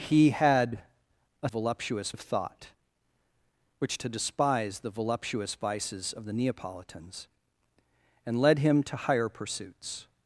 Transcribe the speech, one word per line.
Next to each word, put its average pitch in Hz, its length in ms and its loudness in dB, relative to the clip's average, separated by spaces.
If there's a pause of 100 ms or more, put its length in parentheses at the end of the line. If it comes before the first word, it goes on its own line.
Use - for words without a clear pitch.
He 156 300 6
had 123 480 2 (640)
a - 60 0
voluptuous 113 640 -2
of - 100 -14
thought, - 480 -4 (1080)
which - 200 -4
to 127 100 -6
despise 113 720 0
the 113 100 -6
voluptuous 110 640 -4
vices 104 580 -6
of 113 120 -12
the 104 80 -6
Neapolitans, 92 960 -6 (960)
and 117 140 0
led 147 180 6
him 147 240 6
to - 140 -6
higher 117 320 0
pursuits. - 800 -12 (160)